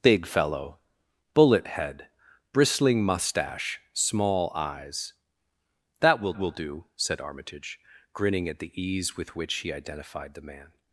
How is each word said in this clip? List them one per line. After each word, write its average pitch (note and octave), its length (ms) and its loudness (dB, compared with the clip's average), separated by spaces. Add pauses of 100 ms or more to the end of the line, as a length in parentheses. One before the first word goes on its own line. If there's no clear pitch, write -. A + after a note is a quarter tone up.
"Big G#2 220 6
fellow; D2 540 -2 (540)
bullet C3 340 8
head; - 400 -6 (460)
bristling C3 500 4
mustache; F2+ 760 -2 (140)
small G2 600 0
eyes" C#2+ 580 -6 (880)
"That D#3 200 6
will G2 180 -2
will F#2+ 140 -2
do," D#2 360 -10 (100)
said D2 240 -4
Armitage, C#2+ 580 -14 (340)
grinning F#2+ 360 0
at D2+ 100 -8
the E2 160 -10
ease F#2 420 -4
with E2+ 200 -10
which E2 180 -6
he E2 180 -8
identified C#2+ 640 -12
the C#2+ 60 -16
man. C#2+ 320 -18 (200)